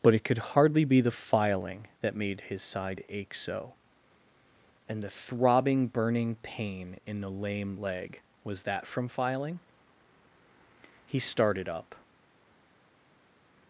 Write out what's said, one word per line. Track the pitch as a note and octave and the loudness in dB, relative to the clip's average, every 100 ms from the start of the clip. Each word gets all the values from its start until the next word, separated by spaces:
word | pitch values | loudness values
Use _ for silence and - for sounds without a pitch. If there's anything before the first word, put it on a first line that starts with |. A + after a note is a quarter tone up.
But | A2+ | 8
it | A2 | 6
could | - A#2+ | 2 -2
hardly | - D3 D3+ D3+ | 2 6 6 6
be | C#3+ C3 | 6 6
the | A#2+ | 6
filing | - - A2+ G#2 F#2+ F#2 F#2+ A2 _ | -2 0 2 4 0 -4 -10 -16 _
that | G#2+ | -4
made | G#2 G2+ F#2+ - | -2 -4 -4 -8
his | G2 | -6
side | - G2 F#2+ F#2 - | -4 -4 -6 -8 -8
ache | G2+ G2 | -10 -8
so; | - - G2 - - _ _ _ _ _ _ _ _ _ _ - | -8 -6 -8 -10 -18 _ _ _ _ _ _ _ _ _ _ -8
and | A2 | -6
the | G#2 | -6
throbbing, | - - A#2+ B2 B2+ C3+ C3+ A#2+ | -10 -10 2 6 6 4 2 2
burning | B2 A2+ A#2 A#2 A2+ | 0 2 2 0 -4
pain | - - G#2 F#2+ F2+ F#2 | -10 -6 -6 -6 -10 -12
in | - G#2 | -10 -6
the | G2 | -6
lame | F#2+ G2+ G2+ G2+ F#2+ | -6 -4 -4 -6 -4
leg | G2 F#2 E2 - _ _ | -6 -6 -8 -14 _ _
was | A2+ G2 | -10 -8
that | - G2 - | -6 -6 -6
from | - B2 | -6 -4
filing? | - B2+ C3 D3 F3 _ _ _ _ _ _ _ _ _ _ _ _ - _ | -2 -2 -2 -4 -8 _ _ _ _ _ _ _ _ _ _ _ _ -20 _
He | _ C3 | _ -4
started | - - A2 F#2+ F#2 | -2 2 2 2 -4
up. | E2 - - _ _ _ _ _ _ _ _ _ _ _ _ _ _ _ _ | -8 -10 -20 _ _ _ _ _ _ _ _ _ _ _ _ _ _ _ _